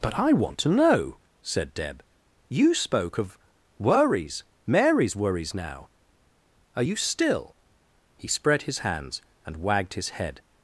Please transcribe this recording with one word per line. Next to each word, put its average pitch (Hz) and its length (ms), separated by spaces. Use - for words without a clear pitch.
"But - 160
I 277 160
want 127 260
to 143 100
know," 196 500
said 76 300
Deb. 73 300
"You 285 240
spoke 95 440
of 101 200
worries 139 640
Mary's 214 500
worries 92 380
now; 73 360
are - 80
you 175 140
still" - 580
He - 120
spread 147 340
his - 180
hands 76 420
and 80 120
wagged 98 360
his - 160
head. 78 320